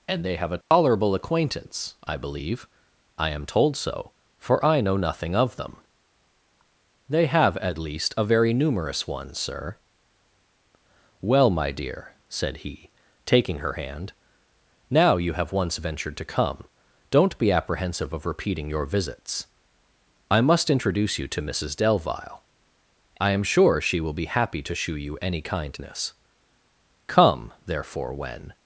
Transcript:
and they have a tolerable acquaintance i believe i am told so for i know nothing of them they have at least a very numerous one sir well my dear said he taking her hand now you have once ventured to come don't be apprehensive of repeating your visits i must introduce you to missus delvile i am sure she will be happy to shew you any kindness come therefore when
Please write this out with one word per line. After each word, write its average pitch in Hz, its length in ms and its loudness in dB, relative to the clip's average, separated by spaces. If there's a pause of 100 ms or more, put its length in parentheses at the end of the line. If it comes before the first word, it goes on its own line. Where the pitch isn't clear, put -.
and 82 180 -4
they 92 100 0
have 85 160 -2
a 87 60 -2
tolerable 110 580 4
acquaintance - 880 -4
i - 140 -4
believe 71 500 -6 (500)
i 78 120 -2
am 76 160 -6
told 139 320 2
so - 340 -6 (260)
for - 280 2
i 151 160 4
know 98 160 2
nothing 85 380 -2
of 120 200 2
them - 220 -10 (1300)
they 156 200 2
have 123 300 4
at 90 200 -2
least 78 400 -4
a 110 80 2
very 113 280 4
numerous 117 540 0
one 67 260 -8
sir 69 440 -8 (1400)
well 123 280 6
my 76 220 0
dear 67 440 -10 (140)
said - 280 -4
he - 340 -12 (340)
taking 98 340 2
her 73 140 -6
hand 73 400 -8 (760)
now 147 280 4
you 87 160 0
have 85 200 -2
once 92 240 0
ventured 78 400 -6
to - 80 -8
come - 420 -2 (440)
don't 175 260 4
be 104 140 4
apprehensive 85 600 -2
of 78 120 -8
repeating 80 440 -4
your 76 160 -2
visits - 600 -4 (840)
i 107 100 6
must 156 280 4
introduce 104 500 0
you 69 80 -4
to - 140 -4
missus 73 340 -6
delvile 101 680 -2 (760)
i 98 120 4
am 98 120 2
sure 143 360 4
she 82 220 0
will 80 120 -2
be 78 120 -4
happy 107 380 -2
to 85 100 -6
shew 82 220 -4
you 73 260 -8
any 87 200 -2
kindness - 720 -8 (920)
come 78 480 4 (120)
therefore 71 500 -6
when 65 380 -10 (120)